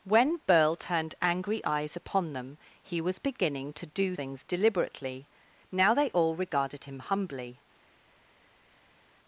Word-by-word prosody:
When 235 - +5
Burl 160 -3 +6
turned 165 -2 -2
angry 185 +5 +1
eyes 150 +1 -1
upon 175 -2 -2
them 130 +2 -8 0.2
he 170 - -4
was 185 +3 -2
beginning 150 - -2
to 145 +4 -9
do 185 +3 -1
things 135 -5 -6
deliberately, 175 -9 0 0.4
now 190 +4 +6
they 290 0 +3
all 165 -2 +2
regarded 145 -6 -2
him 135 -1 -11
humbly. 130 -8 -4
170 Hz, 130 wpm, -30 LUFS, 140-190 Hz, 0.4 s, Burl